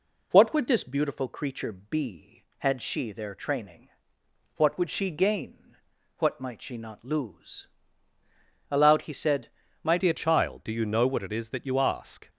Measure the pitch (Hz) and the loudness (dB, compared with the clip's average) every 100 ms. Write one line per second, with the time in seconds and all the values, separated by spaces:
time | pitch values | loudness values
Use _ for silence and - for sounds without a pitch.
0 | _ _ _ 190 226 311 240 254 - 139 | _ _ _ 6 8 2 2 0 2 -2
1 | 143 - 131 - 143 - 123 95 101 156 | -2 -4 -8 -4 -6 -4 -8 -8 -4 -4
2 | 131 85 - - _ _ 143 131 - 160 | -4 -8 -20 -20 _ _ -2 0 -2 -2
3 | 120 101 104 95 - 139 101 82 - _ | -4 -6 -8 -8 -4 -4 -6 -18 -20 _
4 | _ _ _ _ _ _ 151 - 175 - | _ _ _ _ _ _ 0 2 -4 -2
5 | 190 151 196 208 110 - - _ _ _ | -4 0 0 0 -8 -16 -20 _ _ _
6 | _ _ 151 - 131 113 - 120 113 107 | _ _ -2 -2 -10 -8 -10 -8 -10 -12
7 | 123 151 117 82 - - - _ _ _ | -4 -4 -4 -12 -12 -12 -14 _ _ _
8 | _ _ _ _ _ _ _ 143 147 156 | _ _ _ _ _ _ _ 4 4 4
9 | - 139 156 143 - _ _ _ 156 175 | 0 -2 0 0 -4 _ _ _ -2 0
10 | 180 160 - 156 80 65 - 113 107 110 | 0 0 0 2 0 -4 -6 -4 0 2
11 | 127 131 95 110 113 127 135 131 131 67 | 2 2 2 0 -2 -6 0 2 2 0
12 | - - - | -8 -18 -20